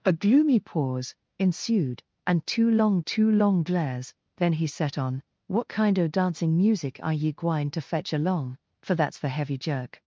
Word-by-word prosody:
A 185 - +4
gloomy 245 - +5
pause 130 -8 -4 0.2
Ensued, 180 - 0 0.2
and 175 -3 +1
two 230 0 +2
long 215 -5 +4
two 220 +4 +2
long 205 -5 +4
glares. 145 -8 -3 0.2
Then 175 -2 +2
he 160 0 -1
set 150 -1 -4
on, 130 -1 -3 0.2
"What 230 +6 -1
kind 210 -2 +1
o' 175 -2 +3
dancing 170 -1 0
music 185 -8 +1
are 160 - -1
ye 155 0 0
gwine 155 -2 -2
To 165 - -4
fetch 160 +2 -4
along? 150 -5 -1 0.2
for 185 - -1
that's 155 -4 -1
the 145 - -3
heavy 145 0 -3
jerk." 130 -3 -6
165 Hz, 175 wpm, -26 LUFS, 145-195 Hz, 0.2 s, gloomy